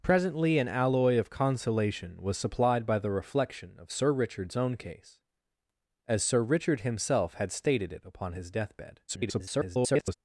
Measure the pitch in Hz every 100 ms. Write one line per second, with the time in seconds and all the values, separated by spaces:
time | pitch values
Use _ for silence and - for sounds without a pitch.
0 | - 185 185 156 160 156 120 117 131 131
1 | 127 120 - - 135 131 - 110 104 -
2 | 87 85 92 98 117 - 123 120 113 107
3 | 104 98 - 139 131 - 90 95 85 -
4 | 139 135 117 - 90 120 127 123 - 80
5 | - _ _ _ _ _ _ _ _ _
6 | - 107 - 123 117 165 - 139 117 110
7 | - 127 87 - 98 - 151 127 90 87
8 | 95 - 92 90 87 110 104 - - -
9 | - 95 101 104 95 139 95 123 123 139
10 | - -